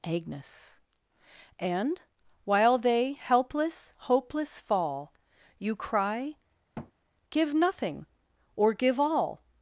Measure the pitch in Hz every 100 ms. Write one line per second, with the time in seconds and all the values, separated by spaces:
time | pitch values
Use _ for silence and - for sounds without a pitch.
0 | 170 170 160 143 - - - - _ _
1 | _ _ _ - - - 190 175 247 359
2 | _ _ _ _ - 202 226 254 240 233
3 | 262 277 - 247 262 294 320 - - _
4 | - 254 254 302 294 - - 196 160 139
5 | 147 _ _ _ _ _ 202 220 - 214
6 | 196 220 277 - _ _ _ - - _
7 | _ _ _ 302 311 302 349 - 196 143
8 | 156 _ _ _ _ - 208 214 254 254
9 | 294 311 170 - _ _